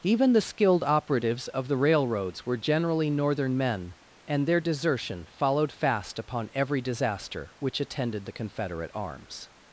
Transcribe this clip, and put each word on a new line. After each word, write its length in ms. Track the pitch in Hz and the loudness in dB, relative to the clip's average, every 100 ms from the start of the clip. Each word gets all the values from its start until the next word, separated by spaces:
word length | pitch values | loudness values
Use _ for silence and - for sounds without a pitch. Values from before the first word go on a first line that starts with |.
Even 300 | 180 220 262 | 2 4 6
the 80 | 233 | 4
skilled 460 | - - 196 180 | 2 2 4 6
operatives 640 | 147 151 - 131 117 120 - | 4 2 2 0 2 -2 -4
of 180 | 135 127 | -6 -2
the 100 | 135 | 2
railroads 680 | 143 156 127 107 92 - - | 4 4 4 0 -2 -4 -4
were 100 | 123 | -2
generally 540 | 151 151 170 160 156 | 2 2 2 0 0
Northern 460 | 143 143 143 131 131 | 0 0 0 0 0
men, 380 | 131 101 87 - - - - | 0 -2 -6 -14 -20 -20 -4
and 200 | 147 143 | -2 2
their 140 | 170 | 2
desertion 680 | 165 143 160 127 - 90 87 | 0 0 0 0 -4 -10 -12
followed 420 | - 139 143 151 | -2 0 2 0
fast 460 | - 147 110 - - | 0 0 0 -4 -10
upon 320 | - 123 107 | -6 -6 -4
every 260 | 135 135 143 | -4 -2 -2
disaster 680 | 127 120 123 98 - 85 71 - | -2 -2 -2 -2 -8 -10 -12 -6
which 220 | 135 - | -6 -4
attended 440 | - - 120 107 | -6 -4 -4 -4
the 60 | 101 | -8
Confederate 580 | - 107 - 98 82 82 | -8 -8 -4 -6 -4 -6
arms. 540 | - 92 67 - - - - - | -6 -8 -10 -14 -16 -18 -20 -20